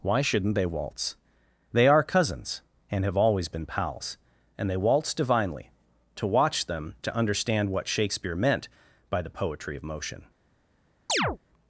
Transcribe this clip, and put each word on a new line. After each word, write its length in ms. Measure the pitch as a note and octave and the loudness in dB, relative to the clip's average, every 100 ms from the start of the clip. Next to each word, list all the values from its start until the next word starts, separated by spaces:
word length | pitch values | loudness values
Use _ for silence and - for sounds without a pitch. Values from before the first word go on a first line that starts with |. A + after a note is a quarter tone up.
"Why 200 | G2 A#2 | 2 2
shouldn't 340 | C#3+ A2+ G2+ | 2 2 2
they 100 | G#2 | 2
waltz? 500 | F#2 D#2+ D2 - - - _ _ _ _ _ | 0 -2 -6 -6 -8 -8 _ _ _ _ _
They 140 | A2+ B2+ | 4 6
are 160 | D3+ | 6
cousins, 580 | C#3+ F#3 C3+ C2+ - - _ _ _ | 4 2 2 -2 -10 -12 _ _ _
and 160 | G2+ | 0
have 120 | G2 F#2 | 2 4
always 300 | A2+ G2+ E2 | 4 4 -2
been 180 | E2 | -6
pals, 520 | D#2 - E2+ B1+ - - _ _ _ - | -4 -4 -4 -6 -12 -14 _ _ _ -4
and 120 | G2+ | -2
they 80 | F#2+ | 2
waltz 360 | G#2 C#3+ D#3 | 2 2 0
divinely. 580 | - B2+ A#2+ G2 C#2+ - _ _ _ _ - | -4 2 2 0 -6 -14 _ _ _ _ -6
To 100 | G2 | 2
watch 380 | A2 D3+ - | 4 2 0
them 300 | - E2 D#2 - | -4 -6 -6 -8
to 120 | - | -4
understand 560 | A2+ A2 G2+ - G#2+ G2+ | 0 0 0 0 0 0
what 160 | F#2+ - | -2 -2
Shakespeare 480 | - G#2 - F#2 | -2 -2 -2 -4
meant 340 | E2+ B2+ G2 - _ _ _ _ | 0 0 0 -6 _ _ _ _
by 120 | F#2 | -4
the 100 | D#2+ | -4
poetry 460 | - F#2+ D2 - C#2+ | -4 -4 -4 -8 -8
of 60 | |
motion. 420 | D2+ D2+ - G1+ - _ _ _ _ _ _ _ - - G3+ - _ _ | -8 -8 -8 -12 -18 _ _ _ _ _ _ _ -8 -2 -2 -4 _ _